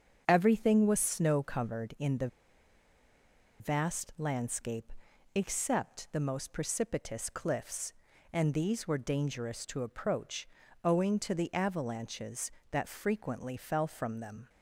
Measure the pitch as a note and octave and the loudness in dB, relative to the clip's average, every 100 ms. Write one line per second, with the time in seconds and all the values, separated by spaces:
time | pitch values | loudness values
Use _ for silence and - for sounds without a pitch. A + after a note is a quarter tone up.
0 | _ _ - F3 G#3 G#3+ A3+ G#3+ G#3 G#3 | _ _ 6 6 8 6 6 6 6 4
1 | - - D#3+ D3 C#3 C#3 A#2 A2+ A2+ - | 0 2 4 4 2 -2 -2 -4 -6 -2
2 | D3 C3 B2 _ _ _ _ _ _ _ | 0 0 -2 _ _ _ _ _ _ _
3 | _ _ _ _ _ _ - D3 E3 - | _ _ _ _ _ _ -2 0 0 -2
4 | - - D#3 C3 A#2+ - - A2+ - - | -8 -6 -2 -2 -2 -4 -4 -6 -6 -14
5 | - _ _ G3 F#3+ - - A3+ - - | -14 _ _ -2 -2 -4 0 0 -2 -12
6 | - D#3 C#3+ C3+ - - D3+ - A3+ D3+ | -6 -2 0 -2 -6 -4 -4 -2 -2 -2
7 | - A#2 - - - A#2+ - - - - | -4 -8 -8 -4 -2 -2 -2 -8 -10 -12
8 | _ - - E3+ D#3 D3+ F3 A3+ - D3 | _ -20 -6 2 2 2 0 -2 -2 -2
9 | A#2+ C#3+ C#3+ C3+ A#2 A#2 - C#3+ A#2+ - | 0 0 0 -2 -6 -6 -8 -6 -6 -4
10 | A3 D3+ - - - - - - E3+ E3+ | 0 0 -2 -10 -12 -20 -20 -2 2 4
11 | F#3+ G#3 - E3+ E3+ - G3 F3+ A#2+ A2+ | 4 2 0 0 0 0 0 0 -4 -4
12 | A#2 - A2 A#2+ - - _ C#3+ - - | -6 -8 -8 -8 -8 -10 _ -2 -2 -2
13 | G#3 G#3+ - A#2 B2+ B2+ - D#3 D#3 - | -2 0 -2 -6 -6 -8 -2 0 0 -2
14 | A#2+ A2+ A2 G#2+ B2 _ | -4 -4 -8 -12 -16 _